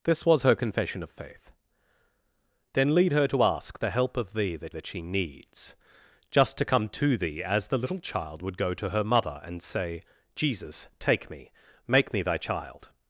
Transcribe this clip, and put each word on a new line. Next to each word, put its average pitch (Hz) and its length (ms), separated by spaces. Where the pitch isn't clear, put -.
This - 220
was 165 180
her 127 120
confession 101 480
of 82 60
faith. - 420
"Then 143 220
lead 175 160
her 147 160
to 127 160
ask 87 360
the 104 120
help 127 260
of 113 160
thee 101 240
that 80 180
that - 180
she 90 160
needs. 85 760
Just - 280
to 127 60
come 110 260
to 143 260
thee 82 260
as 98 240
the 131 120
little 151 200
child 80 440
would 92 140
go 90 180
to 92 160
her 107 120
mother, 104 400
and 85 200
say, 85 400
'Jesus, 117 520
take - 300
me; 69 220
make 131 260
me 98 100
thy 85 140
child.'" - 540